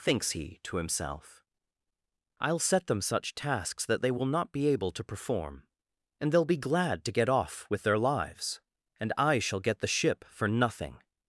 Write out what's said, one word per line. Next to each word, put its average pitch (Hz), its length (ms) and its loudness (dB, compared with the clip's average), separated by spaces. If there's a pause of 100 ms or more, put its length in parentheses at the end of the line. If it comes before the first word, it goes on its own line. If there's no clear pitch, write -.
Thinks 139 300 0
he - 320 -8
to - 140 -4
himself, 82 640 -4 (960)
"I'll 160 180 0
set 185 300 2
them 107 140 0
such - 340 -2
tasks 131 500 -4
that - 160 0
they 127 80 2
will 123 160 0
not 147 260 0
be 143 140 -2
able 117 280 2
to - 100 -8
perform, 78 640 -4 (520)
and 151 120 0
they'll 165 120 6
be 160 140 2
glad 135 480 0
to 117 60 0
get 113 180 2
off 123 380 0
with 101 140 0
their 107 160 4
lives, 117 640 -2 (360)
and 110 200 -4
I 143 220 4
shall 101 200 -2
get 107 200 -2
the - 80 -2
ship - 360 0
for - 240 -4
nothing." 107 560 -2 (240)